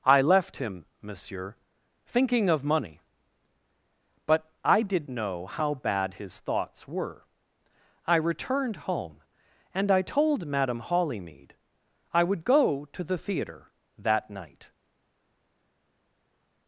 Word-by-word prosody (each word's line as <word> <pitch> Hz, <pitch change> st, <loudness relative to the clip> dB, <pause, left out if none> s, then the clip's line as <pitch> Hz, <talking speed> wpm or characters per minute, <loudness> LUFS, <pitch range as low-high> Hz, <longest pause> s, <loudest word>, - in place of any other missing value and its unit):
"I 135 Hz, +1 st, +8 dB
left 185 Hz, +6 st, +4 dB
him, 95 Hz, -8 st, -6 dB
monsieur, 95 Hz, -1 st, -9 dB, 0.5 s
thinking 245 Hz, -5 st, +3 dB
of 155 Hz, -4 st, +3 dB
money. 145 Hz, -, -1 dB, 1.2 s
But 155 Hz, 0 st, +2 dB
I -, -, +6 dB
did 185 Hz, -9 st, -2 dB
know 100 Hz, -8 st, -4 dB
how 150 Hz, +10 st, -1 dB
bad 95 Hz, -8 st, -1 dB
his 95 Hz, 0 st, -9 dB
thoughts -, -, -4 dB
were. -, -, -6 dB, 0.8 s
I 170 Hz, -, +6 dB
returned 215 Hz, -, 0 dB
home, -, -, -4 dB, 0.5 s
and 195 Hz, +1 st, +1 dB
I 190 Hz, -1 st, +6 dB
told 285 Hz, -, +1 dB
Madame 135 Hz, -4 st, 0 dB
Holymead 105 Hz, -, -3 dB, 0.6 s
I 170 Hz, -, +6 dB
would 175 Hz, -2 st, -1 dB
go 250 Hz, -, +4 dB
to 150 Hz, +5 st, -8 dB
the 185 Hz, +2 st, -2 dB
theatre 180 Hz, 0 st, -5 dB, 0.3 s
that 110 Hz, 0 st, +1 dB
night. 90 Hz, -9 st, -13 dB
150 Hz, 115 wpm, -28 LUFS, -, 1.2 s, I